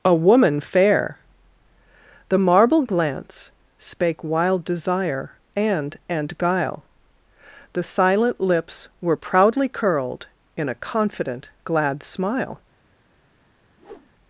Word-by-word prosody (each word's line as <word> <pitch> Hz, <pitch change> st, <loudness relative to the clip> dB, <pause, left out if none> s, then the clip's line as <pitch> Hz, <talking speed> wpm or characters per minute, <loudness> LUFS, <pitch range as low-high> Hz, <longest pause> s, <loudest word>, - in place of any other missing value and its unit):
A 185 Hz, -1 st, +6 dB
woman 170 Hz, -, +5 dB
fair! 190 Hz, +6 st, +2 dB, 1.1 s
The 190 Hz, -, +3 dB
marble 200 Hz, -, +5 dB
glance 170 Hz, -, -4 dB, 0.3 s
Spake 170 Hz, -2 st, -3 dB
wild 170 Hz, +3 st, 0 dB
desire 175 Hz, -4 st, -3 dB, 0.2 s
and 195 Hz, -8 st, -1 dB
and 160 Hz, -1 st, -4 dB
guile. 180 Hz, +1 st, -1 dB, 0.9 s
The 175 Hz, -, -2 dB
silent 195 Hz, +7 st, +2 dB
lips 175 Hz, -3 st, -1 dB
were 165 Hz, -4 st, 0 dB
proudly 215 Hz, -, +3 dB
curled 160 Hz, -, -2 dB, 0.3 s
In -, -, -3 dB
a -, -, -4 dB
confident, 200 Hz, -, -4 dB
glad 150 Hz, -3 st, -1 dB
smile. 200 Hz, +7 st, -4 dB
180 Hz, 95 wpm, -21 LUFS, 160-200 Hz, 1.1 s, A